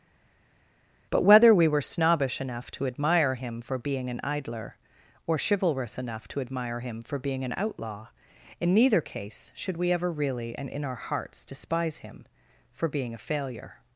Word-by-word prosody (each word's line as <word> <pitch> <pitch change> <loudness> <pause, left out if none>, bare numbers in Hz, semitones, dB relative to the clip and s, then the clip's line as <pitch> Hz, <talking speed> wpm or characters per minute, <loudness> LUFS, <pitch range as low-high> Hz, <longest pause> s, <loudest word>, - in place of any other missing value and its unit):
But - - +2
whether 215 +2 +10
we 170 -3 +6
were 150 -1 +2
snobbish 160 -4 +2
enough 125 -2 -6
to 135 - -3
admire 145 +1 +2
him 120 -2 -7
for 130 +2 -4
being 130 -1 -3
an 120 - -5
idler, 125 -7 -5 0.5
or 160 -2 +1
chivalrous 160 - +1
enough 115 -3 -6
to 140 - -4
admire 120 -2 -5
him 115 -2 -7
for 140 +4 -5
being 135 -1 -3
an 125 -1 -3
outlaw, 115 - -5 0.5
in 175 +2 +3
neither 225 -5 +6
case 100 -6 -7
should 185 -4 -4
we 175 +1 0
ever 175 0 +1
really 130 -7 -3
and 140 -1 -6
in 145 +3 -6
our 130 -3 -4
hearts - - -4
despise 165 +3 -1
him - - -15 0.5
for 165 - -2
being 135 -5 -4
a 115 - -10
failure. 135 -1 -5
135 Hz, 170 wpm, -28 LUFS, 125-165 Hz, 0.5 s, whether